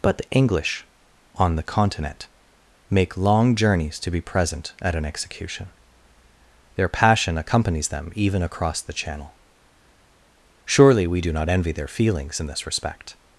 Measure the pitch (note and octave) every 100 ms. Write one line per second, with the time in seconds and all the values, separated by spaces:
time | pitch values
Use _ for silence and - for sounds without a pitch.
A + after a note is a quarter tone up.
0 | G#3 - - C3 C3 F2 - - - _
1 | _ _ _ - F2+ D#2+ - - G#2 -
2 | D2+ - - _ _ _ _ _ _ G2
3 | F2+ - G2 G#2+ A#2+ A2 A2 F2+ D2+ -
4 | - E2+ - F#2+ E2+ D#2 - - F#2 D#2+
5 | D2+ - - - E2 - F#2 _ _ _
6 | _ _ _ _ _ _ _ - F#2 -
7 | A2+ A2+ - D#2+ - A#2+ G#2+ D#2+ - D2
8 | D#2+ F2+ G2+ F#2+ E2+ - E2 - - -
9 | - D2 D2 _ _ _ _ _ _ _
10 | _ _ _ _ _ _ - - C#3 A#2
11 | E2+ F2+ E2+ D#2 D#2 F#2 E2+ D2+ D2 -
12 | A2+ E2+ C#2 - D2+ C#2 - - D#2 -
13 | - - _